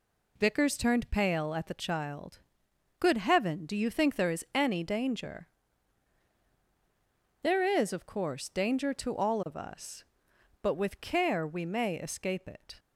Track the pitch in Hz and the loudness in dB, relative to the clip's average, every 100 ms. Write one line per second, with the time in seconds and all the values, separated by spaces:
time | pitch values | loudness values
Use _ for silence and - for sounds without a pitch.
0 | _ _ _ _ 208 - 294 - 240 240 | _ _ _ _ 0 4 2 4 2 2
1 | - 208 196 165 151 160 - - - 160 | 2 2 2 2 0 -4 -6 -8 -4 -4
2 | 147 143 - - _ _ _ _ _ _ | -4 -8 -12 -18 _ _ _ _ _ _
3 | 359 240 190 359 190 156 156 208 226 254 | 4 4 4 4 4 -4 -4 -2 0 2
4 | 302 - 175 165 - 262 285 175 165 208 | 2 4 0 0 -2 0 2 0 -2 -2
5 | 262 226 143 - - _ _ _ _ _ | -2 -4 -8 -12 -16 _ _ _ _ _
6 | _ _ _ _ _ _ _ _ _ _ | _ _ _ _ _ _ _ _ _ _
7 | _ _ _ _ 294 381 370 392 208 175 | _ _ _ _ 2 2 4 2 0 -4
8 | - 214 170 127 - - 202 262 277 262 | -6 -4 -4 -4 -6 -2 0 0 -2 -4
9 | 247 - 208 226 - 156 - - - - | -4 0 0 0 -4 -8 -12 -12 -14 -16
10 | _ _ _ _ _ _ 202 160 196 - | _ _ _ _ _ _ -2 0 -2 -4
11 | - 339 359 185 156 175 170 214 226 160 | -2 2 2 0 -2 -4 -4 -2 -2 -2
12 | - - 190 185 - - - - _ | -8 -6 -4 -4 -8 -18 -20 -20 _